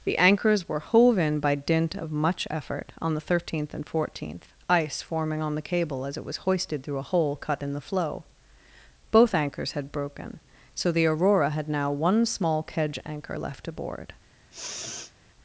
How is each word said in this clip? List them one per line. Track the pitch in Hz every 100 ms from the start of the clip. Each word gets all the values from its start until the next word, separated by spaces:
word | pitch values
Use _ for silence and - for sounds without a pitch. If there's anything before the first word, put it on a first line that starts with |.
The | - -
anchors | 180 202 220 208 170
were | 151
hove | - 233 247 214
in | 156 151
by | 147
dint | 143 139 160 165
of | - 156
much | 151 156 185 -
effort | 160 - 147 - -
on | 165
the | 151
thirteenth | - 175 - 156 147
and | -
fourteenth, | 147 160 151 - 156 170 - _ -
ice | 175 156 -
forming | - 160 156 156
on | 156
the | 151
cable | - 175 160 135
as | 139 143
it |
was | - -
hoisted | - 190 - 147
through | 139 139
a | 135
hole | 180 151
cut | 139 - 143
in | 143
the | 143
floe. | - 190 160 - - _ _ - - - - _ -
Both | 220 240
anchors | 165 147 - 139
had | 147 139
broken, | 147 143 - - - _ - -
so | - 180
the | 165
Aurora | 160 156 185 196 147
had | 151 151
now | 147 143
one | 143 165 220
small | 233 - 170 156
kedge | - - 151 147
anchor | - 151 - 156
left | 147 139 -
aboard. | 160 - - - - _ _ _ - - - - - - _ _ _